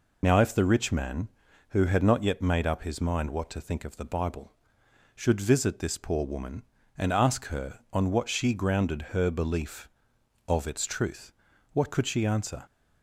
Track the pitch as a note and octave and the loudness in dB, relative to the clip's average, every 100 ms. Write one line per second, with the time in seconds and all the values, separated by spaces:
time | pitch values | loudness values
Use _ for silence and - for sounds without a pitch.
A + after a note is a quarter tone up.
0 | _ _ F#2 F#2 A2+ - F#2 A#2 - D2 | _ _ 4 6 4 2 4 4 2 -2
1 | C2 C#2+ A2 _ _ _ _ G2+ F2+ F#2+ | -2 -6 -8 _ _ _ _ 2 4 4
2 | G2 A2 G2+ F#2 F#2 E2+ E2 D#2 E2 D2+ | 6 4 2 0 2 2 0 -2 -6 -4
3 | E2+ E2+ D2 D2+ D#2+ E2 - E2+ - - | -2 -2 -2 -4 -6 -10 -6 -8 -8 -12
4 | D2 F2 F2 D#2 C#2 _ _ _ _ _ | -6 -4 -4 -6 -16 _ _ _ _ _
5 | _ - - G#2 G2+ C3+ G#2 - E2 - | _ -2 2 2 4 4 2 -2 -6 -6
6 | - D#2+ C#2 C#2 B1+ E2 - _ _ - | -4 -2 -2 -6 -8 -10 -14 _ _ -4
7 | F#2 F#2 C3 - - C#2+ C2+ - _ G2 | 0 4 2 0 -6 -6 -6 -12 _ 0
8 | F#2+ G#2+ - - B2 G#2+ F#2+ G2 F#2 D#2 | 2 0 -2 -2 -2 0 0 2 0 -2
9 | D#2 F#2 F2+ E2+ E2 E2+ D2 - - _ | -4 0 0 0 -2 -2 -4 -12 -20 _
10 | _ _ _ _ - E2+ D2 D2 - - | _ _ _ _ -2 -2 -2 -6 -6 -2
11 | G#2+ - - _ _ _ _ C#3+ C#3+ - | -4 -4 -20 _ _ _ _ -4 -2 -2
12 | B2+ B2 G#2+ G#2+ - - - _ _ _ | -2 0 0 0 -2 -12 -16 _ _ _